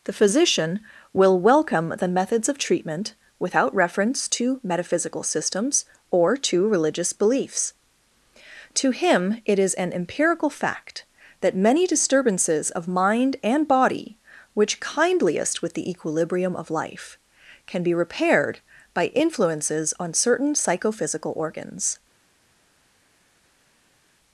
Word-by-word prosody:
The -, -, -6 dB
physician 210 Hz, -, +3 dB, 0.3 s
will 190 Hz, -1 st, +5 dB
welcome 215 Hz, -, +3 dB
the 190 Hz, -, -1 dB
methods 195 Hz, +7 st, 0 dB
of 285 Hz, -, -2 dB
treatment 215 Hz, -, -3 dB, 0.2 s
without 180 Hz, -, 0 dB
reference 195 Hz, +8 st, +1 dB
to 255 Hz, +2 st, 0 dB
metaphysical 170 Hz, -3 st, -3 dB
systems 205 Hz, -, 0 dB, 0.2 s
or 175 Hz, +4 st, +3 dB
to 195 Hz, -8 st, +1 dB
religious 170 Hz, -3 st, 0 dB
beliefs. 215 Hz, +9 st, 0 dB, 1.0 s
To 270 Hz, -, +3 dB
him 235 Hz, -, +1 dB
it 205 Hz, -2 st, +2 dB
is 190 Hz, -2 st, +2 dB
an 180 Hz, -2 st, -4 dB
empirical 305 Hz, -, 0 dB
fact 290 Hz, -, -6 dB, 0.4 s
that -, -, +1 dB
many 235 Hz, -, +4 dB
disturbances 265 Hz, -, +2 dB
of 180 Hz, -1 st, -8 dB
mind 210 Hz, +9 st, +1 dB
and 285 Hz, +9 st, +1 dB
body 250 Hz, -4 st, +1 dB, 0.4 s
which 210 Hz, -1 st, +1 dB
kindliest 340 Hz, +4 st, 0 dB
with 170 Hz, -1 st, -6 dB
the -, -, -6 dB
equilibrium 175 Hz, +1 st, -3 dB
of 165 Hz, -1 st, -11 dB
life 160 Hz, -1 st, -7 dB, 0.5 s
can 185 Hz, -2 st, -5 dB
be 175 Hz, 0 st, +1 dB
repaired 295 Hz, -, +1 dB, 0.4 s
by -, -, +1 dB
influences 160 Hz, -, 0 dB
on 175 Hz, -3 st, -7 dB
certain 275 Hz, -, +2 dB
psychophysical 175 Hz, -, -1 dB
organs. 155 Hz, 0 st, -4 dB
195 Hz, 115 wpm, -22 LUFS, 175-265 Hz, 1.0 s, will